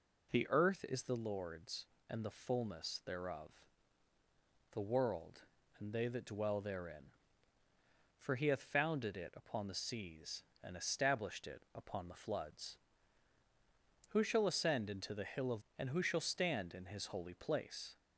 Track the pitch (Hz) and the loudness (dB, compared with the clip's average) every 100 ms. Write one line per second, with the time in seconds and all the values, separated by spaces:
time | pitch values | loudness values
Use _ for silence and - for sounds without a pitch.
0 | _ _ _ 120 - 143 180 190 - 127 | _ _ _ 4 6 6 6 4 -2 -2
1 | - 123 110 101 87 82 85 - - _ | 0 0 0 0 -2 -6 -8 -8 -10 _
2 | - 113 107 - - 123 113 82 - - | -6 -2 -2 -4 0 0 2 -4 -6 -6
3 | - 90 90 78 76 - - _ _ _ | -4 -2 -2 -4 -8 -16 -20 _ _ _
4 | _ _ _ _ _ _ _ 113 101 123 | _ _ _ _ _ _ _ -6 2 4
5 | 123 87 82 - - _ _ - 104 113 | 4 0 -6 -16 -20 _ _ -10 -4 0
6 | 120 120 - 104 107 104 101 95 87 76 | 0 -2 -6 -2 0 0 0 -4 -6 -10
7 | 67 _ _ _ _ _ _ _ _ _ | -16 _ _ _ _ _ _ _ _ _
8 | _ _ - 123 147 135 - 143 156 151 | _ _ -2 2 4 2 2 2 4 2
9 | 110 95 85 - - 113 98 92 - 117 | 0 -2 -6 -8 -4 -4 -2 -4 -4 -4
10 | 92 80 78 - - _ - 90 - - | -6 -10 -10 -10 -10 _ -10 -6 -4 2
11 | 135 131 98 - - 67 - - - 101 | 2 2 0 -4 -8 -12 -12 -14 -6 -6
12 | 87 87 - 101 76 - - - _ _ | -6 -8 -2 -2 -2 -8 -12 -12 _ _
13 | _ _ _ _ _ _ _ _ _ _ | _ _ _ _ _ _ _ _ _ _
14 | - 208 214 226 202 - 170 135 104 98 | 2 4 6 4 4 4 4 2 0 -4
15 | - 104 95 - 127 113 - - 135 156 | -4 -4 -2 0 0 -2 -6 -4 0 2
16 | 175 165 - - 180 123 87 90 92 101 | 2 2 0 2 2 2 0 -6 -6 -6
17 | - 98 87 87 - 143 - - - - | -4 -4 -4 -6 0 0 0 -10 -10 -14
18 | _ | _